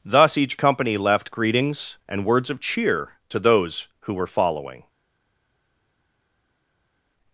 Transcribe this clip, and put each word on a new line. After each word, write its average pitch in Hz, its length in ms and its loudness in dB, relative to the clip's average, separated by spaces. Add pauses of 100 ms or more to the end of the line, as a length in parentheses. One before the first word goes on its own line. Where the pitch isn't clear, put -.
Thus 139 320 6
each 139 220 -2
company 127 400 0
left 101 320 2
greetings 120 680 -2 (120)
and 98 160 -6
words 123 240 0
of 143 100 -6
cheer 107 520 -4 (180)
to 117 100 -6
those 98 480 2 (140)
who 107 140 -8
were 90 120 -6
following. 73 560 -4 (2500)